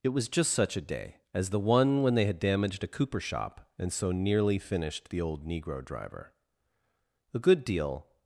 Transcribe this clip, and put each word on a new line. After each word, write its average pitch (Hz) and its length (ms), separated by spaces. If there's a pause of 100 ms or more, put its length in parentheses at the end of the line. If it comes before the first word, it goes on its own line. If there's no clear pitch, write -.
It 131 60
was 127 180
just - 260
such 104 220
a 98 60
day, 67 360 (140)
as 95 200
the 104 80
one 127 420
when 127 140
they 110 100
had 98 140
damaged 98 440
a 95 40
cooper - 320
shop - 580
and 90 160
so 95 180
nearly 101 460
finished 85 520
the 87 120
old 78 240
negro 78 400
driver. 50 480 (1000)
A 120 60
good 165 240
deal 73 440 (180)